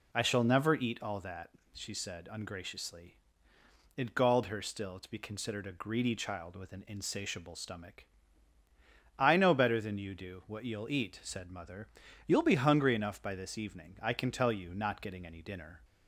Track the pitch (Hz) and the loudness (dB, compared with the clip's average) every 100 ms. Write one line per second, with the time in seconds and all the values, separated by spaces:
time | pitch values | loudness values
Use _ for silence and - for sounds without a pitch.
0 | _ 120 123 123 117 131 151 156 123 117 | _ 0 4 4 6 6 6 2 0 -4
1 | 113 101 92 85 85 _ _ - - 104 | -6 -6 -6 -10 -12 _ _ -16 -10 -8
2 | - 85 85 110 104 98 87 98 - 85 | -8 -10 -10 -8 -8 -8 -8 -8 -10 -12
3 | 87 _ _ _ _ _ _ _ _ - | -20 _ _ _ _ _ _ _ _ -6
4 | 123 - 123 123 98 107 - - 98 92 | -4 4 6 6 2 -6 -6 -8 -8 -10
5 | - 110 - 101 - 101 98 90 104 113 | -10 -10 -8 -8 -6 -6 -8 -10 -2 0
6 | 123 110 - 98 85 95 92 95 - 101 | 0 0 -4 -6 -6 -12 -12 -14 -12 -8
7 | - 101 98 101 85 82 - 87 85 - | -6 -6 -6 -8 -10 -12 -10 -12 -14 -20
8 | _ _ _ _ _ _ _ _ _ _ | _ _ _ _ _ _ _ _ _ _
9 | _ - 135 175 190 139 123 117 107 101 | _ 2 6 8 6 6 6 4 0 -6
10 | 98 95 92 92 - 107 120 107 113 143 | -6 -10 -12 -12 -10 -8 -6 -6 -2 -2
11 | 104 - - 98 90 90 85 90 107 - | -2 -8 -10 -10 -10 -12 -12 -12 -14 -18
12 | - - - 247 330 170 147 147 135 113 | -20 -16 4 4 6 6 6 6 6 4
13 | 104 98 104 95 95 - 107 85 85 95 | 0 -4 -6 -6 -8 -8 -8 -10 -18 -4
14 | 110 123 127 - 123 107 87 92 107 104 | -2 0 -2 2 0 0 -6 -4 -4 -4
15 | 104 92 87 82 82 95 78 85 - _ | -8 -10 -12 -12 -10 -10 -12 -18 -20 _